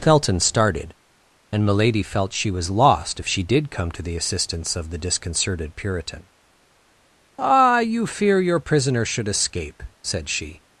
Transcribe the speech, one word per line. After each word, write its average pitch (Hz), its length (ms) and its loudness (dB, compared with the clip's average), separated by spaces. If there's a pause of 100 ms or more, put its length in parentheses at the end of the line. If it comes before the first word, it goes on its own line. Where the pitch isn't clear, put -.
Felton 143 380 4
started; 101 560 0 (560)
and 104 120 0
Milady 104 380 4
felt 98 320 -2
she - 160 -2
was 90 220 -4
lost 104 480 4
if - 80 -8
she - 160 -2
did 143 260 0
come 87 220 -6
to - 100 -12
the 85 160 -6
assistance - 580 -6
of 82 140 -8
the 82 80 -8
disconcerted 82 800 -4
Puritan. 92 500 -8 (1120)
"Ah, 262 420 4
you 233 280 0
fear 202 340 2
your 175 180 2
prisoner 131 460 2
should 107 220 -4
escape!" - 560 -4 (200)
said 80 240 -6
she. - 360 -8 (160)